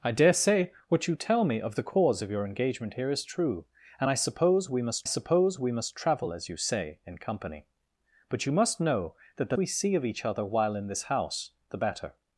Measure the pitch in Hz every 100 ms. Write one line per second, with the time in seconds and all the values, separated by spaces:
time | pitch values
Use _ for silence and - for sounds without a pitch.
0 | 127 117 160 170 - 208 180 - _ 165
1 | - 160 - 233 185 110 98 120 117 196
2 | 165 101 104 104 101 98 127 123 110 110
3 | 131 139 - - 160 87 - _ - -
4 | 135 131 - - 175 190 185 127 120 -
5 | - - - 175 185 185 123 120 - -
6 | 165 151 117 85 - 85 - 110 78 78
7 | - 85 - 107 90 76 _ _ _ _
8 | _ _ _ 117 131 156 233 - 165 117
9 | 82 _ - - 117 131 185 - 202 185
10 | 123 104 113 107 101 110 107 104 101 98
11 | - 135 80 - - _ _ 95 107 -
12 | 80 _ _